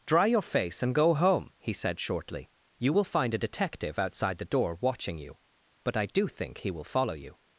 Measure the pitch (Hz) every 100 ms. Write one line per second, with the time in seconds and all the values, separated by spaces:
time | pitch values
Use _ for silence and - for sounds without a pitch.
0 | - 160 208 233 - 131 90 - 123 127
1 | 160 147 180 156 - _ - 104 95 87
2 | - 90 - 76 - _ _ _ 123 180
3 | 196 165 123 107 110 - 190 - 78 78
4 | 95 - 98 90 87 135 92 85 127 120
5 | - 80 69 - _ _ _ _ - 113
6 | 101 - 202 - 71 - 101 82 73 127
7 | 127 80 80 - _